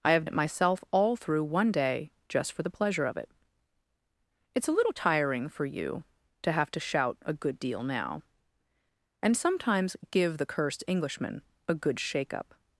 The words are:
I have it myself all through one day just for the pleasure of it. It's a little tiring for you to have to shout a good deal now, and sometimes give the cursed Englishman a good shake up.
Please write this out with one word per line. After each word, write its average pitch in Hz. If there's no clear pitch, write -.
I 156
have 160
it -
myself 156
all 208
through 156
one 180
day 139
just -
for -
the 185
pleasure 185
of -
it. -
It's -
a 311
little 440
tiring 143
for -
you 107
to 175
have 156
to -
shout 131
a 156
good 147
deal 117
now, 113
and 226
sometimes 202
give 175
the 147
cursed -
Englishman -
a 165
good 147
shake -
up. -